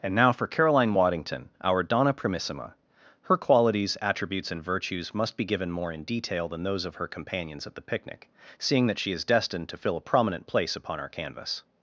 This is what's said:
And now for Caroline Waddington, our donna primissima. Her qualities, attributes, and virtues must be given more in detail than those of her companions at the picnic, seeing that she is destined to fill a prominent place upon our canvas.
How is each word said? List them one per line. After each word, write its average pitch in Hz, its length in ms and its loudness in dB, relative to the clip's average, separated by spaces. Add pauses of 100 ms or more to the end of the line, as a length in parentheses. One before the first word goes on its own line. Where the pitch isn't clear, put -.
And 95 120 -2
now 123 160 8
for 113 160 -2
Caroline 139 480 4
Waddington, 87 560 2 (100)
our 92 220 2
donna 131 320 2
primissima. 82 580 -4 (520)
Her 185 120 4
qualities, 117 640 4
attributes, 95 500 -4
and 82 120 -6
virtues 90 520 -4
must 110 220 -2
be 117 80 -4
given 92 260 -2
more 87 220 -4
in 78 120 -10
detail 92 440 -4
than 82 160 -6
those 95 220 -2
of 85 100 -8
her 87 100 -6
companions 82 600 -8
at - 100 -16
the - 60 -14
picnic, - 480 -10 (280)
seeing 127 280 2
that 101 120 0
she 98 140 -4
is 82 120 -6
destined 95 440 2
to - 80 -10
fill 90 200 -2
a 78 60 -6
prominent 110 440 2
place 92 300 -2
upon 80 240 -6
our 69 80 -10
canvas. - 560 -10 (180)